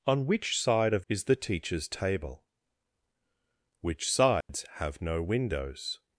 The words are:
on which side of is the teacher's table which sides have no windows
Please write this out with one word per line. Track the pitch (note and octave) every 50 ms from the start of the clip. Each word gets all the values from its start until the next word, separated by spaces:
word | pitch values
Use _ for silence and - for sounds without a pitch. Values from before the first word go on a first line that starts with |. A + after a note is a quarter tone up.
| _
on | - C3+ C#3 C3+
which | C#3+ G#3 A3+ - - - -
side | - C3 A2+ A2 A2 A2 G#2+
of | G2 -
is | - G#2+ G2 -
the | - -
teacher's | - - - G2+ E2 - - F2+ D#2+ D2
table | - - - G2 F#2+ G2 F2 D2 C2+ C2 - _ _ _ _ _ _ _ _ _ _ _ _ _ _ _ _ _ _ _ _ _ _ _ _ _ _ _ _
which | - E2+ D#2+ - - -
sides | - - C3 C3+ A2+ E2 - - - - - - -
have | - E2 D2+ C#2+ - F2
no | E2 E2 E2+
windows | E2+ F2 A2 B2+ C3 A2 D#2+ C#2 C2+ C#2 C#2 - - - - - _ _ _